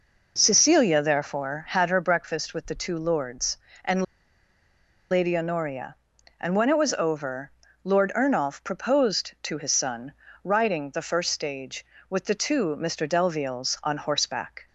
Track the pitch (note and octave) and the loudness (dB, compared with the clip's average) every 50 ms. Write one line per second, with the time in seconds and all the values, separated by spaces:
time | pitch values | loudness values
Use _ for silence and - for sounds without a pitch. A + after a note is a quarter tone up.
0 | _ _ _ _ _ _ _ - - - G3+ - - C#4+ E4+ E4 B3+ F#3 D#3 D3 | _ _ _ _ _ _ _ 0 2 4 6 6 6 8 6 6 6 6 4 2
1 | D3 D#3 D3 C#3+ D3 - - C#3+ C#3 C3+ C#3+ D3+ D#3 - - F#3+ F3 E3+ F#3 F#3+ | 4 2 2 0 0 -4 -6 -6 -6 -6 -8 -8 -8 -2 0 0 2 2 2 0
2 | E3 F3+ F3 E3 - - E3 D#3 - - - E3 - - D#3 - - - F3 D#3+ | 2 2 0 0 0 -4 -6 -6 -6 -6 -8 -8 -8 -8 -8 -8 -6 -6 -6 -4
3 | D#3+ E3+ E3+ D3+ C3+ B2 A#2+ - - - - _ _ _ - - - - F#3 F#3 | 0 0 0 0 0 -4 -6 -6 -6 -6 -6 _ _ _ -20 -10 -4 -2 0 0
4 | F#3 _ _ _ _ _ _ _ _ _ _ _ _ _ _ _ _ _ _ _ | 0 _ _ _ _ _ _ _ _ _ _ _ _ _ _ _ _ _ _ _
5 | _ _ F#3 F3+ F3 F3 F3 E3+ E3 E3+ E3+ E3+ D#3+ D3 C3+ B2+ - - C#3+ _ | _ _ 2 2 2 2 0 0 -2 -2 -4 -4 -4 -6 -6 -10 -12 -12 -16 _
6 | _ _ _ _ _ - _ _ - E3+ F#3 G#3 A3+ C4 D#4+ D4+ D#4 B3+ - - | _ _ _ _ _ -20 _ _ -4 0 2 2 4 4 4 2 2 0 0 0
7 | E3 D#3+ D#3 C#3+ D3 C3 B2+ C3 C#3+ - _ _ _ _ _ _ _ F#3 G3 G3 | 0 0 0 -2 -4 -6 -6 -8 -10 -14 _ _ _ _ _ _ _ 2 4 4
8 | G3 G3 - A3+ C4 C#4+ A#3+ E3 C#3+ C#3 - - _ - F#3+ - - A3+ C4+ D4 | 4 2 2 0 2 2 2 2 0 -2 -4 -8 _ -8 -8 -6 0 2 4 4
9 | C4+ G#3+ F3 - - - _ _ - - E3 D3 D3+ C3 - - D3+ C3 A#2+ A#2 | 4 2 0 -2 -6 -6 _ _ -8 -8 -8 -6 -4 -2 -2 -2 -2 -4 -6 -6
10 | A#2+ C#3 - _ - - - - _ F3 G3+ G#3+ A#3 A3 F#3 D#3 C#3+ C#3 - E3 | -10 -14 -16 _ -20 -20 -20 -12 _ 0 2 2 4 2 0 -2 -4 -6 -6 -8
11 | D#3 - F3 E3+ F3 - - - D#3+ D3 C#3 C3+ C3 B2+ - - - _ _ - | -4 0 -2 0 0 -2 -4 -4 -4 -6 -6 -8 -12 -12 -14 -16 -16 _ _ -20
12 | _ _ F#3 F#3+ _ - G#3 - - - D4+ C#4+ G#3 D#3+ D3 C#3 D#3 E3 - - | _ _ -4 -4 _ -2 -2 -2 0 0 0 2 2 0 -2 -2 -4 -4 -2 -4
13 | E3 D3 F3 E3+ F3+ F3+ D#3 D#3 C#3 C3 B2+ B2 B2+ - - - - D3+ D3 D3 | -2 0 2 2 2 2 0 -2 -2 -2 -4 -4 -4 -6 -6 -2 -2 -4 -4 -2
14 | - - D3 - - - C3 A#2+ F#2+ - _ - - _ | -2 -2 0 0 -2 -2 -4 -6 -6 -8 _ -20 -20 _